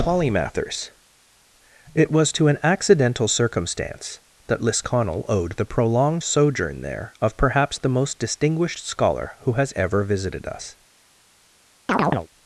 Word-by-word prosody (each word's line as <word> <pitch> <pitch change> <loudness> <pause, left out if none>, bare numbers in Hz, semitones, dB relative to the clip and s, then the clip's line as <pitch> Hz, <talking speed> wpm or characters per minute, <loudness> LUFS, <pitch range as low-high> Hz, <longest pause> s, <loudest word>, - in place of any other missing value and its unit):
POLYMATHERS 140 - -1 1.0
It 155 -1 +3
was 155 -1 +4
to 155 0 +3
an 145 -1 +4
accidental 150 - +4
circumstance 110 -6 -2 0.3
that - - -1
Lisconnel 125 -2 0
owed 95 -5 -1
the 105 - -1
prolonged 130 +9 +1
sojourn 145 - +1
there 70 +1 -9
of 110 0 0
perhaps 140 +3 +2
the 135 - -2
most 130 +2 0
distinguished 160 +8 -1
scholar - - -1
who 130 - -1
has 140 +2 0
ever 100 +2 0
visited 95 -2 -4
us. - - -11
130 Hz, 120 wpm, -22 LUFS, 105-150 Hz, 1.0 s, was